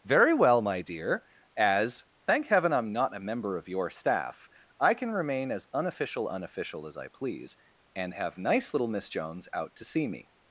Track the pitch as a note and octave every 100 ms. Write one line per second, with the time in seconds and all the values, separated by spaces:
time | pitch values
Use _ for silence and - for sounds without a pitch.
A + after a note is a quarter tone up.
0 | G2 D3 C#4 D#4+ C#3+ A#2+ G#2 F#2 F2 E2
1 | F2+ G3+ _ _ _ - G#2+ G2 A#2 -
2 | - _ - B3+ D4+ G3 E3 C#3 A2+ A2
3 | - G2+ G2 A#2+ G#2 F2+ F2+ F#2 F2 -
4 | C#3+ G#2 B1+ - - - _ _ D3+ A#3+
5 | A#3 G#3 D3+ C3+ C3 G#2 - C3+ F3 -
6 | C#3+ B2+ A2 F#2+ F2 - F2 E2 D#2 D2+
7 | C2 - C3 D2 C2 - _ _ _ F#2+
8 | F#2 F#2+ F2+ F#2 G2+ A#3 - C#3+ A#2 G#2+
9 | - F#2 D#2+ F2 - F2 D#2+ - - D#3+
10 | C#3 C2+ - _ _